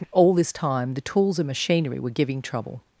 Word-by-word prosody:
All 185 Hz, 0 st, +7 dB
this 170 Hz, -2 st, +2 dB
time, 130 Hz, -4 st, -3 dB
the 140 Hz, -, -5 dB
tools 195 Hz, +3 st, +1 dB
and 175 Hz, -, 0 dB
machinery 145 Hz, +3 st, 0 dB
were 125 Hz, -, -5 dB
giving 135 Hz, +2 st, -2 dB
trouble. 125 Hz, -1 st, -8 dB
140 Hz, 200 wpm, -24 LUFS, 130-175 Hz, -, All